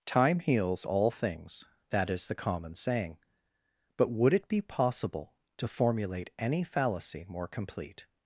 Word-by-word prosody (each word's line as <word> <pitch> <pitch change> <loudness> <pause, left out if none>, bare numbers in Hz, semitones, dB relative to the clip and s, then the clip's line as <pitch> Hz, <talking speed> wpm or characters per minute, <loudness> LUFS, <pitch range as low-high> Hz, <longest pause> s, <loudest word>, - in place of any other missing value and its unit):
Time 135 +8 +5
heals 110 - +2
all 100 +4 +3
things, 100 -9 -3 0.2
that - - +1
is 90 -1 +2
the - - -5
common 85 -2 -4
saying; 100 -6 +1 0.8
but - - +4
would 120 +2 +5
it 195 0 +3
be 215 -1 +1
possible 125 -10 -1 0.2
to - - -3
formulate 105 -7 -1
any 140 +10 0
fallacy 125 - -1
more 90 -2 -7
complete? - - -9
115 Hz, 145 wpm, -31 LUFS, 90-130 Hz, 0.8 s, Time